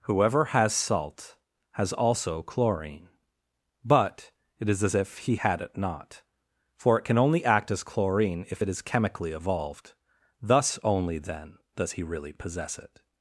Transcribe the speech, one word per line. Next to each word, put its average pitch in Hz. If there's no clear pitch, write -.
Whoever 117
has 110
salt -
has 98
also 117
chlorine; 82
but 117
it 104
is 101
as 98
if 98
he 120
had -
it -
not, 92
for 113
it -
can 117
only 151
act 107
as 101
chlorine 95
if -
it 98
is 92
chemically 98
evolved; 80
thus 123
only, 90
then, 78
does 85
he 92
really 76
possess 85
it. -